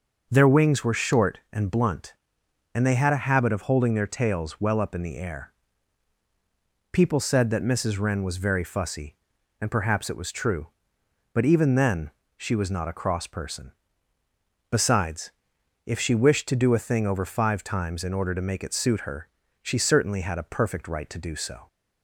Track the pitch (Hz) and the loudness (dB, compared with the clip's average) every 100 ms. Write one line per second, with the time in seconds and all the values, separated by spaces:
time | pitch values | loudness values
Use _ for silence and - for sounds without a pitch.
0 | _ _ _ 123 139 143 156 139 120 110 | _ _ _ 6 8 8 4 2 0 -2
1 | - 127 95 - _ 107 101 117 117 78 | 2 2 2 -2 _ -4 -2 0 0 -2
2 | - _ _ _ _ _ _ 120 131 123 | -12 _ _ _ _ _ _ -2 2 2
3 | 143 143 131 135 120 107 - 131 123 110 | 2 0 2 2 2 0 0 2 2 0
4 | 104 - 117 92 80 - 107 110 101 87 | -2 -2 0 0 -4 -2 0 0 -2 -4
5 | 87 65 87 73 65 _ _ _ _ _ | -6 -8 -8 -10 -14 _ _ _ _ _
6 | _ _ _ _ _ _ _ _ _ - | _ _ _ _ _ _ _ _ _ 2
7 | 175 143 - 135 117 107 110 123 113 101 | 4 2 2 2 2 0 0 0 0 -2
8 | 104 101 95 90 101 92 87 101 85 - | -2 -2 -2 -2 0 0 -2 -4 -4 -8
9 | 71 _ _ _ _ _ 107 117 104 104 | -12 _ _ _ _ _ -4 -2 0 -2
10 | - 58 92 - 123 85 73 _ _ _ | -2 -8 -8 -4 -2 -2 -6 _ _ _
11 | _ _ _ 120 123 165 151 127 135 87 | _ _ _ 0 4 4 4 4 2 0
12 | 76 _ _ _ - 113 95 95 80 - | -6 _ _ _ -2 -2 0 -2 -6 -4
13 | 98 85 - 90 71 - 64 _ _ _ | -4 -4 -6 -10 -10 -12 -14 _ _ _
14 | _ _ _ _ _ _ _ 117 - 113 | _ _ _ _ _ _ _ 0 2 2
15 | 82 78 - _ _ _ _ _ - 117 | 2 -6 -14 _ _ _ _ _ -6 -4
16 | - 113 131 143 - 127 127 113 - 117 | 0 4 4 4 0 2 4 2 2 0
17 | 104 95 92 - 110 104 - 98 85 85 | 0 -2 -2 0 0 0 -4 -4 -4 -6
18 | 90 95 92 90 92 92 - - 127 107 | -4 -2 -2 -2 -4 -6 -6 -2 0 0
19 | - 71 - _ _ _ - 131 - 151 | -2 -10 -14 _ _ _ -4 -2 2 2
20 | 95 101 92 85 78 - 110 87 - 78 | 0 -6 -4 -6 -8 -4 -4 -4 -8 -10
21 | 76 85 82 76 - 62 - _ _ _ | -8 -10 -10 -8 -10 -12 -20 _ _ _